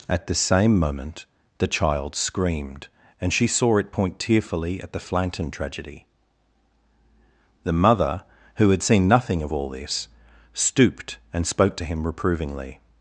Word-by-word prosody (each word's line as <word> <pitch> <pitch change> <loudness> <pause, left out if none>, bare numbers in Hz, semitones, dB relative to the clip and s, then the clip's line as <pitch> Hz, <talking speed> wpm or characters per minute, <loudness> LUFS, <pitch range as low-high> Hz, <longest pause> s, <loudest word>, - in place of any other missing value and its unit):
At - - -2
the - - -2
same 105 +3 +4
moment 75 +1 -4 0.3
the - - +1
child 75 -1 -1
screamed, 75 -7 -3 0.3
and 90 - -2
she 120 - +3
saw 115 -1 +3
it 100 0 -2
point 95 -4 -3
tearfully 95 -6 -1
at - - -15
the - - -5
Flanton 90 0 -4
tragedy. - - -10 1.6
The 90 - -1
mother, 100 +6 +3 0.3
who 105 -2 +5
had 95 -1 +2
seen 95 -2 +4
nothing 120 -9 +3
of 75 - -7
all 70 -3 -4
this, 65 +2 -5 0.4
stooped - - +2
and 85 -1 -3
spoke 100 -1 +2
to 90 - -6
him 80 -1 -5
reprovingly. 80 -6 -4
90 Hz, 150 wpm, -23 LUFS, 75-100 Hz, 1.6 s, who